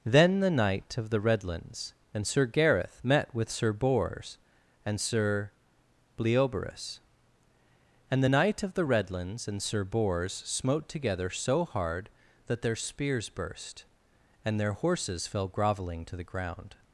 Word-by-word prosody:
Then 165 - +8
the 190 -1 +4
Knight 105 - +1
of 110 -2 -4
the 110 - +3
Redlands 100 -6 -1 0.2
and 105 -1 -4
Sir 135 +7 +3
Gareth 155 +7 +3
met 135 +2 +3
with 115 +1 -2
Sir 115 -2 +1
Bors 125 +4 -1 0.4
and 105 0 -3
Sir 105 -2 +1 0.7
Bleoberis; 125 +4 0 1.1
and 130 +1 +3
the 130 - +6
Knight 145 +11 +4
of 190 -2 -4
the 185 - +2
Redlands 105 - -1
and 100 -1 -5
Sir 105 -2 -1
Bors 95 -3 -1
smote 145 +4 -1
together 95 - -3
so 130 - +1
hard 85 - -4 0.4
that 120 - -2
their 115 -2 0
spears 130 -6 -2
burst, - - -9 0.6
and 110 -1 0
their 105 0 +1
horses 105 - -1
fell 95 -2 -3
grovelling 95 -4 -1
to 95 - -11
the 90 - -9
ground. 90 -1 -8
110 Hz, 145 wpm, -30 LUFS, 95-130 Hz, 1.1 s, Then